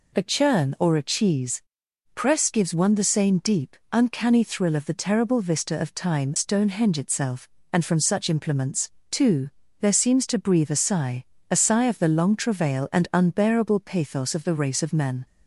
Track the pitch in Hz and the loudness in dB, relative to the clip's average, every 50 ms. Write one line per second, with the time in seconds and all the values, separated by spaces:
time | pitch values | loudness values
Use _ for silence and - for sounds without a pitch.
0 | _ _ _ 202 185 - - - 285 294 262 180 139 135 - _ 175 170 160 151 | _ _ _ -4 -4 -2 -2 0 2 2 4 2 2 0 0 _ 2 2 2 0
1 | 143 - - - 226 190 156 131 127 123 - - _ _ _ _ _ _ _ _ | 0 -4 -2 0 2 2 2 0 -2 -6 -8 -10 _ _ _ _ _ _ _ _
2 | _ _ _ - - 254 311 302 - - - 226 196 170 - 160 180 202 214 202 | _ _ _ -2 0 0 0 2 0 -2 0 0 -2 0 0 0 2 2 2 2
3 | 196 - - 220 196 196 190 175 _ 214 214 170 131 - - _ _ _ - 226 | 0 0 0 2 2 2 2 2 _ 0 0 0 -2 -4 -12 _ _ _ 0 0
4 | 240 233 - - 214 240 240 240 220 - - - 190 170 156 151 147 - 156 - | 0 0 0 -2 0 2 4 4 2 0 -2 -2 0 0 0 -2 -2 -4 -6 -4
5 | - 180 208 226 240 214 254 247 196 170 165 147 - - 165 147 - 151 _ - | -2 0 0 0 0 0 0 -2 0 0 -2 -2 -2 -6 -4 -4 -4 -6 _ -6
6 | - 180 160 143 135 135 160 - - - 214 202 214 202 185 202 240 214 165 147 | -2 -2 0 0 -2 -2 -4 -4 -4 -2 0 0 0 0 0 0 0 0 0 0
7 | 123 - - - 143 131 127 127 - _ - - - _ - 175 156 - 175 156 | -4 -4 -4 -2 -2 -4 -4 -6 -10 _ -20 -20 -10 _ -2 -2 0 2 0 0
8 | - - 208 - - - 165 147 - 160 147 135 131 135 139 - - - - - | 2 0 -2 -2 -2 -2 -2 -2 0 -2 -2 -2 -2 -4 -4 -6 -8 -8 -10 -20
9 | _ _ - - 285 240 175 135 131 143 _ - - _ _ _ - 208 190 - | _ _ -2 0 2 2 2 2 -2 -6 _ -20 -20 _ _ _ 0 0 2 2
10 | - 247 254 262 247 - - 214 - 202 185 165 151 - 151 - - - 214 170 | 2 2 2 2 0 0 -4 -4 0 2 2 2 2 2 -2 -2 -2 0 0 0
11 | 139 127 123 123 - - - - _ _ 185 - - - 220 233 247 254 196 - | -2 -2 -4 -8 -10 -14 -20 -20 _ _ 0 0 2 2 2 2 2 0 0 2
12 | 175 160 156 160 170 190 214 - - 240 214 175 170 143 135 131 139 - - 185 | 2 2 2 2 2 2 0 0 0 -4 -2 0 0 0 0 -2 -4 -2 0 -2
13 | 175 - - 180 180 175 - - 202 220 226 233 220 202 214 196 _ - - 185 | 0 0 2 2 2 2 2 2 0 2 2 0 0 0 0 -2 _ -4 -4 -4
14 | 151 - - 139 131 - - 170 151 180 165 151 147 135 131 - 170 151 - 156 | -4 -2 -4 -6 -4 -4 -6 -4 -2 -2 -2 -2 -2 -2 -2 -4 -4 -2 0 -2
15 | 143 135 127 127 127 _ _ _ _ | 0 -2 -4 -6 -8 _ _ _ _